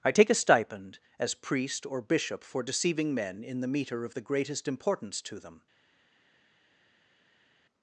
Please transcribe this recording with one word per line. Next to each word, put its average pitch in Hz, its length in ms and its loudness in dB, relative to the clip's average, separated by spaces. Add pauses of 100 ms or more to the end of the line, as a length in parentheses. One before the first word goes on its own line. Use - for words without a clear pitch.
I 135 80 4
take 214 180 8
a 233 60 4
stipend 104 640 2 (200)
as 120 160 -2
priest - 500 -4
or 135 160 -6
bishop 143 420 -2
for 131 200 -6
deceiving 151 500 0
men 101 300 -4
in 127 180 -6
the 127 60 -4
meter 127 360 -2
of 117 100 -8
the 127 80 -6
greatest 139 460 -4
importance 135 560 -4
to 104 160 -12
them. 82 220 -18 (2250)